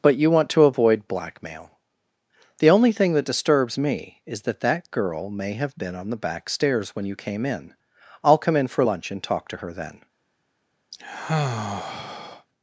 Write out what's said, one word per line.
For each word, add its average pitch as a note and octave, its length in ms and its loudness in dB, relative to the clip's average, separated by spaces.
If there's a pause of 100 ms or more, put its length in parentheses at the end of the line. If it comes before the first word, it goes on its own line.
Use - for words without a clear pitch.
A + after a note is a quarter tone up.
But C#3+ 160 4
you D3+ 140 4
want D#3+ 200 2
to D#3+ 120 6
avoid A2+ 440 4
blackmail. E2 680 -10 (800)
The D#3 140 6
only A3+ 200 6
thing G3 220 2
that D3 120 2
disturbs C3+ 520 0
me C#3 480 -4
is A2+ 180 -10
that - 180 -4
that D3 300 -2
girl F#2 380 -4
may G2+ 240 -6
have C3+ 240 -6
been F2+ 180 -6
on F#2 140 -10
the A#2 80 -6
back E2 320 -8
stairs B2+ 460 -2
when G2+ 100 -6
you G2 100 -6
came G#2+ 300 -6
in. F#2+ 300 -8 (480)
I'll D#3 140 8
come D#3+ 180 0
in C3+ 120 2
for C3+ 160 0
lunch G#2 300 0
and G2 120 -8
talk - 260 -4
to F2+ 100 -10
her F2 140 -10
then. D#2 300 -12 (2500)